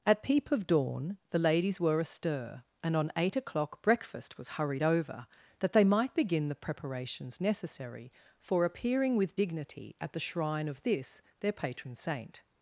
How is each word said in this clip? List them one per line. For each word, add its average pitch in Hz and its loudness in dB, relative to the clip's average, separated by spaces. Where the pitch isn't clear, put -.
At 214 6
peep 277 0
of 220 0
dawn 143 0
the 170 0
ladies 170 2
were 156 4
astir, 135 -4
and 165 2
on 156 2
eight 175 0
o'clock - -4
breakfast - 0
was - -12
hurried 143 -2
over 156 0
that 185 0
they 214 8
might 202 4
begin 165 2
the 147 -2
preparations 131 -8
necessary 123 -4
for 175 2
appearing 247 0
with 190 0
dignity 160 -4
at 147 -6
the 165 -4
shrine 156 -2
of 139 -8
this 170 -2
their 208 -2
patron 127 -8
saint. - -8